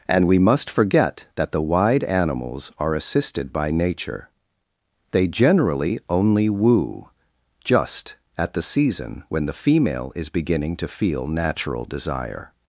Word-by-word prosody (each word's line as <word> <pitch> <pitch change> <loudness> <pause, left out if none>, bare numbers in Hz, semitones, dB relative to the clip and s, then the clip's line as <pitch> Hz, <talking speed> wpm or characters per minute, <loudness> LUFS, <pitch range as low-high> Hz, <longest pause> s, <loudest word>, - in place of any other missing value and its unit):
And 90 -1 +4
we 95 +1 +5
must 110 +10 +4
forget 110 -5 +2
that - - -2
the - - -1
wide 95 - +3
animals 70 -8 -2
are 80 +1 -1
assisted 70 -3 -2
by 75 0 -2
nature; 85 +2 -3 0.8
they 95 0 +3
generally 85 - +3
only 105 +4 +3
woo 110 +3 +2 0.5
just - - 0 0.2
at - - -3
the - - -2
season - - -1
when 80 -1 -2
the 75 - -4
female 75 - +1
is 80 -3 -6
beginning 80 -1 -2
to - - -4
feel 65 +2 -3
natural 80 -6 -3
desire. 65 -2 -6
85 Hz, 135 wpm, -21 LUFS, 75-95 Hz, 0.8 s, we